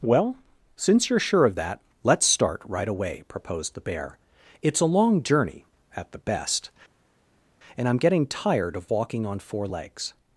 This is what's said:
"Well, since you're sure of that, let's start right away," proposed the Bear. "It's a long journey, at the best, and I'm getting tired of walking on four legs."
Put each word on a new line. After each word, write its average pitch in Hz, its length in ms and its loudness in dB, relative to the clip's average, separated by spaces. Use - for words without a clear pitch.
"Well, 160 340 2
since - 360 2
you're 233 80 2
sure 175 260 4
of 104 100 4
that, 87 240 -6
let's 143 220 4
start - 380 0
right 92 240 -4
away," 95 400 -4
proposed - 460 -8
the - 80 -14
Bear. 78 360 -8
"It's 151 180 0
a 170 60 4
long 196 360 4
journey, 143 440 0
at - 180 -10
the - 80 -16
best, - 500 -4
and 123 100 0
I'm 123 100 2
getting 151 280 2
tired 98 500 -2
of 87 140 -10
walking 113 340 -2
on 98 140 -6
four 104 300 -8
legs." - 480 -10